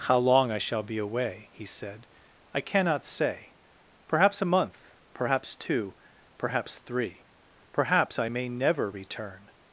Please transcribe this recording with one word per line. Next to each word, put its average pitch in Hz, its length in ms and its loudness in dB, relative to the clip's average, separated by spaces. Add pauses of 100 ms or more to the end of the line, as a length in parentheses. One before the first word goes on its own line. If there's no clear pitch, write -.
'How 127 120 4
long 127 340 6
I 107 60 -2
shall 110 240 -2
be 107 160 -6
away,' 107 540 -4
he 110 140 -14
said, 107 420 -8 (480)
'I 147 60 0
cannot 175 440 0
say; - 480 -2 (540)
perhaps 180 340 4
a 185 80 0
month 170 460 0 (180)
perhaps 135 420 -2
two 110 400 -2 (440)
perhaps 120 400 -4
three 120 480 -6 (440)
perhaps 151 460 2
I 117 100 0
may 123 220 -4
never 123 420 0
return. 98 600 -10 (220)